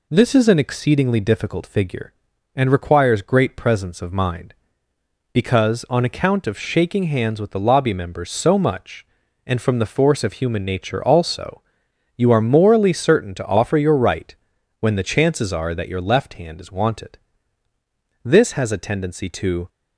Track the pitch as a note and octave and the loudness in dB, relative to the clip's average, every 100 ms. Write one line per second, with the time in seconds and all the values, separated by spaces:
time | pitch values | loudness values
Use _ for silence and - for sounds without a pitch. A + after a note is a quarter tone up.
0 | _ D#3 A#3+ C4+ A3+ E3+ C3+ - - C#3+ | _ 2 4 4 4 4 0 -4 0 2
1 | B2+ A#2 G2+ A2 G#2+ F2+ - - F#2+ - | 2 0 0 0 -2 -8 -4 -4 -4 -6
2 | - _ _ _ _ - C3 C3+ - D3 | -14 _ _ _ _ -2 0 0 2 2
3 | C3 A2 - B2+ C3 - B2 G#2+ F#2+ E2+ | 4 0 0 0 0 -2 -2 0 -4 -10
4 | F2 F#2+ F#2 E2+ G2+ _ _ _ _ _ | -8 -4 -4 -4 -16 _ _ _ _ _
5 | _ _ _ B2 - A#2+ A2 A2+ - B2 | _ _ _ -4 2 2 2 -2 -2 -2
6 | A#2+ - F#3 G3 A2+ G2 - E3 F3 G3+ | -2 -2 -2 0 -4 -8 -2 0 0 -2
7 | F3 C#3 A2 G#2+ G#2 G2 G#2 C#3 B2+ F#2 | -2 -2 -2 -4 -6 -4 2 2 2 -4
8 | F2 F2 F2 - D#3 G3 E3 F#2 - - | -6 -10 -10 -2 0 2 0 -4 -14 -20
9 | _ _ _ _ - B2 - B2 G#2+ - | _ _ _ _ -6 -2 -2 -2 -2 2
10 | C3+ C#3+ A2 - B2+ G#2+ G2 F#2 - - | 2 2 -4 -4 -4 -4 -4 -6 -6 -6
11 | - D#3+ F3 - - - _ _ _ _ | 2 2 0 -8 -12 -16 _ _ _ _
12 | _ - A#2+ A2+ A2+ D3 G3 A3+ G3+ E3 | _ 0 4 4 4 4 6 4 2 0
13 | - D#3+ G2 F2+ - G2 A#2 D#3 D3 D3 | 2 0 0 -12 0 0 2 0 2 2
14 | A2 E2 - - _ _ _ _ A2 G2+ | 2 0 -8 -20 _ _ _ _ -2 -2
15 | - - E3 D3+ G#2+ F2 E2 E2+ - F#2 | -2 0 0 -2 -6 -4 -4 -6 -6 -6
16 | F2+ B2+ - - E2 D#2+ F2+ F#2+ A2 A2 | -2 -2 -2 -18 -16 -16 -14 -4 -4 -4
17 | - - _ _ _ _ _ _ _ _ | -14 -20 _ _ _ _ _ _ _ _
18 | _ _ A#2 F3 A#3+ - A#2 G#2 - G2+ | _ _ 4 4 4 0 -4 -4 -4 -6
19 | F2+ - F#2 - G2 F2 F2 _ _ | -6 -8 -10 -4 -4 -4 -6 _ _